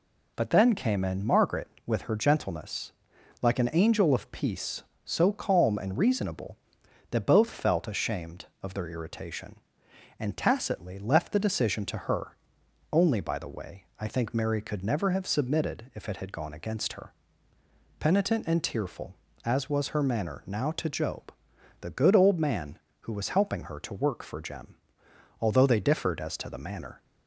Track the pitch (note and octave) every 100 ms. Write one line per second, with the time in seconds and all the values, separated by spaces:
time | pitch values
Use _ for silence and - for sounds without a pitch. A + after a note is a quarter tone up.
0 | _ _ _ - A2 E3+ B3 A3 A#2 G2+
1 | F#2+ F#2+ G#2 F#3 G3+ E2 - - - A2
2 | - G#2+ C#3+ D3+ - E2 - - - _
3 | _ _ - _ A#2+ A#2 A#2+ E3 A3 A3
4 | E3+ B2+ - - A#2 F#2 - - _ _
5 | - - F#3 - - F#3 C3 G#2 F#2+ G2
6 | A3+ - F#2+ D#2 - - _ _ _ -
7 | _ A#2 G#2 E3+ A#3 - G#2+ E2+ - G2+
8 | - G2 E2 F2 - _ F#2+ G2 E2+ E2
9 | D#2+ - F2+ - D#2 - _ _ _ -
10 | - _ G#2+ - G3 C4 - - F2 F#2+
11 | G#2 D3+ - G3+ G3+ - A2+ - G2+ G#2
12 | - G2 - _ _ _ _ _ _ D#3
13 | F3 A2+ E2+ C#2+ D2 D2 - G2 _ _
14 | A2 C3 A2+ A2+ A2 A2 - G2 G2 D3+
15 | G3 F#3 F#3 - B2+ D3+ F#2 - A#2+ -
16 | - G2 F#2 - D#2 D2+ A2 A2 - -
17 | - _ _ _ _ _ _ _ _ _
18 | D3+ F#3+ F#3+ A3+ - E3 - A#2 F#2 -
19 | D#2 - _ _ A2+ C3+ - C#3+ C#3 D3+
20 | C#3 A#2 E2+ C#2+ - G2+ C3+ - D#3 -
21 | C3+ - - _ _ _ - _ F2+ -
22 | C#3+ G3 F#3+ F3+ D3+ G#2 D2+ - _ _
23 | - G#2 - - - F2+ - D2 - G2
24 | C#3 A#2+ - D#2 D#2 C2+ - - _ _
25 | _ - - _ A2 G#2+ C3 A2 G2 D#3
26 | F#2+ D#2+ D#2 - - C2 D2+ G2 C2 -
27 | _ _